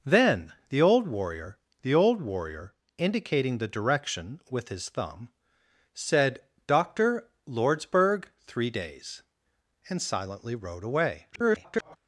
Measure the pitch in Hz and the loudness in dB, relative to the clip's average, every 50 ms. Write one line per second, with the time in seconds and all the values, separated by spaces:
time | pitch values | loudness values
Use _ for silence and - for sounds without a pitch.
0 | _ 135 165 226 262 226 127 90 82 80 - _ _ _ 135 139 160 185 226 254 | _ 4 4 6 6 4 2 0 -4 -10 -18 _ _ _ 2 4 6 6 6 4
1 | 226 170 113 101 95 87 82 82 80 87 95 _ _ _ _ _ - 131 139 160 | 2 -2 -4 -4 -4 -4 -6 -8 -10 -14 -16 _ _ _ _ _ -2 2 4 4
2 | 190 226 240 208 151 104 95 92 82 80 78 78 87 98 _ _ _ _ _ - | 6 4 2 0 -4 -6 -4 -4 -6 -6 -8 -12 -14 -16 _ _ _ _ _ -4
3 | 165 190 214 226 - - 160 143 131 131 127 110 113 104 - 113 104 123 143 143 | -2 -2 -2 -4 -4 -2 -2 0 0 0 -2 -2 -4 -4 -4 -2 0 0 0 0
4 | - - - 90 82 95 135 170 _ _ 131 123 - - 107 90 - - _ - | -2 -8 -10 -10 -10 -12 -14 -16 _ _ -8 -8 -6 -6 -10 -10 -10 -8 _ -6
5 | 101 78 78 90 120 - _ _ _ _ _ _ _ _ _ _ _ _ _ - | -8 -6 -10 -14 -18 -18 _ _ _ _ _ _ _ _ _ _ _ _ _ -14
6 | - - 160 147 139 135 127 - _ _ _ _ _ - 143 156 170 - _ - | -4 2 2 4 4 2 0 -4 _ _ _ _ _ 2 4 4 4 0 _ 0
7 | 220 240 240 226 - _ _ _ _ - 123 117 113 139 156 156 - _ - 185 | 0 2 0 -2 -8 _ _ _ _ -8 -2 2 2 2 2 0 -2 _ 2 4
8 | 185 196 208 196 185 _ _ _ _ - - 123 120 120 113 107 87 78 71 64 | 4 4 2 -2 -6 _ _ _ _ -8 -4 -4 -2 -2 -2 -6 -8 -8 -12 -16
9 | - - - - _ _ _ _ _ _ _ _ _ _ _ _ _ - 190 175 | -16 -16 -16 -16 _ _ _ _ _ _ _ _ _ _ _ _ _ -8 -6 -6
10 | - - - 95 98 95 98 - - 117 120 117 98 90 85 90 95 113 131 156 | -4 -4 -4 -4 -4 -6 -10 -10 -8 -8 -8 -8 -8 -10 -10 -8 -8 -4 -2 0
11 | 165 135 85 80 - _ - - 240 233 214 - - - - - - - - _ | 0 -2 -4 -8 -14 _ -8 -2 0 0 0 -2 -4 -8 -8 -8 -8 -8 -20 _
12 | _ | _